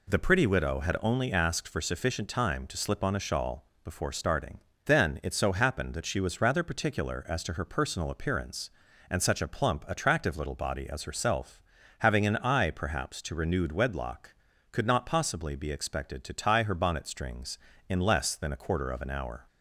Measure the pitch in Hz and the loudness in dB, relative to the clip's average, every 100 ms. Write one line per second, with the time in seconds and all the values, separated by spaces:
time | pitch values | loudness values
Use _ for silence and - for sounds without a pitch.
0 | - 98 - 185 123 95 73 67 82 - | 0 0 4 4 6 4 2 0 0 0
1 | 113 127 127 95 82 82 - 80 - 87 | 2 0 0 2 2 0 -6 -6 -4 -2
2 | 127 - 104 - 113 65 65 - - 104 | -2 -2 -4 0 0 -2 -6 -6 -2 0
3 | 95 98 - 76 64 62 _ _ - - | 2 0 0 -2 -2 -6 _ _ -14 -6
4 | 73 - 87 78 - - _ _ - 147 | -6 -2 0 0 -2 -14 _ _ 4 4
5 | 85 67 95 - 104 90 131 - 64 78 | 4 0 -4 2 2 4 2 0 -6 -6
6 | - 98 92 - 117 151 170 147 160 - | -4 0 0 2 2 2 -2 -4 -4 -2
7 | 67 64 - 82 - 87 87 - 147 - | -4 -4 -4 -4 -2 -4 -4 0 0 0
8 | 76 69 - 101 62 - - _ _ - | -4 -2 -2 -2 -4 -10 -12 _ _ -20
9 | - 90 - 101 82 - 131 76 - 95 | -4 0 2 2 0 0 0 0 -4 0
10 | 135 160 104 78 73 65 67 67 65 71 | 2 2 0 -2 -4 -2 -4 -4 -6 -8
11 | - - 123 76 - - _ _ - _ | -6 -2 0 0 -4 -18 _ _ -20 _
12 | 113 104 104 104 120 135 85 - 73 71 | 4 6 4 2 2 2 2 -2 -4 -4
13 | 65 - - 80 80 90 82 78 127 80 | -6 -10 -6 -2 2 2 2 0 0 0
14 | 62 58 - _ _ _ _ - 110 123 | -6 -8 -18 _ _ _ _ -2 2 2
15 | - 165 156 82 78 69 73 73 - 78 | 2 0 0 -4 -4 -4 -4 -4 -4 -6
16 | 69 67 - - 107 113 107 87 92 76 | -6 -10 -8 -2 4 4 4 2 2 0
17 | - - 67 60 65 - - - - 92 | -4 -8 -8 -6 -10 -12 -16 -20 -2 2
18 | 92 90 - - 76 69 - 85 65 62 | 4 4 2 -4 -4 -6 -2 -2 -2 -4
19 | 65 69 64 60 - _ | -4 -4 -6 -8 -16 _